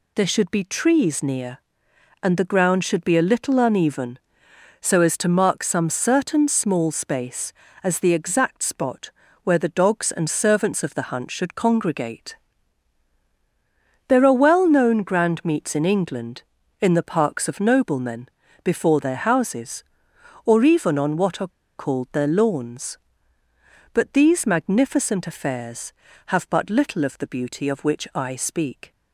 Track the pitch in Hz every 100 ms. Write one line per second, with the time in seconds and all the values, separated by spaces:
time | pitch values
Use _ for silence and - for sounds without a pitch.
0 | _ - 190 - 196 208 190 - 330 330
1 | 185 143 139 131 123 123 _ _ _ _
2 | _ _ 196 180 185 196 180 185 - 196
3 | 180 165 175 233 - 262 233 202 160 143
4 | 123 123 _ _ _ - - _ - 185
5 | 170 - 175 175 190 - - 180 165 -
6 | - 269 262 302 294 - 208 185 160 -
7 | - 135 123 - - _ - - 190 170
8 | 185 170 - - 262 _ - - 139 -
9 | - _ _ _ - 170 165 - 190 220
10 | - - 156 - 214 214 202 - 156 -
11 | - 127 - - 180 - 233 226 220 -
12 | 117 113 - - _ _ _ _ _ _
13 | _ _ _ _ _ _ _ _ _ _
14 | _ 254 269 254 285 359 370 285 240 226
15 | 185 185 170 165 175 151 - 151 170 202
16 | 170 123 117 120 _ _ _ _ 196 170
17 | - 170 151 - - - 208 269 247 135
18 | 123 117 127 _ _ _ - 170 170 151
19 | 139 131 220 262 240 120 117 - _ _
20 | _ _ - - - 226 277 330 180 143
21 | 147 156 190 - 185 _ _ - - 131
22 | 127 151 147 175 226 156 120 120 - -
23 | _ _ _ _ _ _ _ _ _ -
24 | - 277 302 349 226 165 - 202 269 285
25 | - 196 170 - 143 127 117 120 - _
26 | _ - - 185 - 165 - 202 190 180
27 | 139 - 143 131 123 - 143 139 151 151
28 | - - 131 127 - - 143 - - _
29 | _